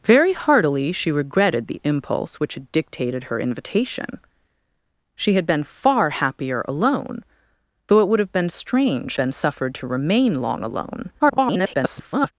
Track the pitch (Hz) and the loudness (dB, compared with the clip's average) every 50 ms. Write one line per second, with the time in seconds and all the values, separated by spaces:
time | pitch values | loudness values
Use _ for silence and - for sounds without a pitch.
0 | - - 226 269 320 381 370 - - - 302 240 170 147 139 139 139 151 185 - | 6 6 6 6 6 4 0 0 2 4 4 4 4 2 0 0 -2 -2 -4 -2
1 | - 170 147 147 139 143 - 190 202 190 123 117 117 - - - - 147 147 143 | -2 0 0 0 -2 0 2 2 2 2 2 -2 -4 -4 -10 -4 -2 -2 -2 -2
2 | - - - - - - - - 151 - - 143 135 _ - 160 156 _ - - | -2 -2 -4 -4 -4 -6 -4 -6 -6 -6 -4 -12 -12 _ -2 -2 -2 _ -6 -4
3 | 131 123 127 127 127 - 120 110 - 123 117 117 - - - 202 254 - - - | -4 -4 -4 -6 -6 -6 -4 -2 -2 -4 -4 -6 -8 -2 -2 -2 -2 -2 -6 -10
4 | - - - - _ _ _ _ _ _ _ _ _ _ _ _ _ _ _ _ | -10 -10 -12 -16 _ _ _ _ _ _ _ _ _ _ _ _ _ _ _ _
5 | _ _ _ - - 214 196 190 170 165 165 147 147 - - - - 269 277 240 | _ _ _ -4 0 2 2 2 2 0 0 0 -2 -6 -12 0 2 2 4 4
6 | 180 151 139 - 147 135 - - 135 131 127 117 - - 139 147 202 269 285 175 | 2 0 0 0 -2 -2 -2 -4 -6 -4 -4 -4 -4 -4 -2 0 0 0 0 0
7 | - - - - - _ _ _ _ _ _ _ _ _ _ _ _ - 202 214 | -4 -6 -10 -12 -14 _ _ _ _ _ _ _ _ _ _ _ _ 4 4 4
8 | 208 185 220 208 208 190 - 185 175 175 - - - - - 254 277 247 143 120 | 6 4 2 0 0 0 -2 -2 -2 -2 -6 -10 -6 -2 0 2 2 2 0 -2
9 | - - - - 127 131 131 - - 151 - - 139 131 131 - - 123 127 127 | -4 -4 -2 -2 -2 -2 -2 -2 -2 -2 -2 -2 -6 -6 -4 -8 -6 -4 -4 -2
10 | 139 160 202 240 269 240 165 127 120 120 123 - 90 113 - 92 - - - - | 0 2 2 4 4 2 2 0 -2 -2 -4 -4 -6 -6 -6 -6 -8 -8 -10 -10
11 | - 180 _ _ 294 294 - 269 269 247 214 185 185 - - 143 131 - - - | -12 -12 _ _ 2 2 4 2 0 0 0 0 -2 0 0 -2 -2 -2 -4 -10
12 | - - - 240 285 - _ | -12 -6 -2 -2 -2 -2 _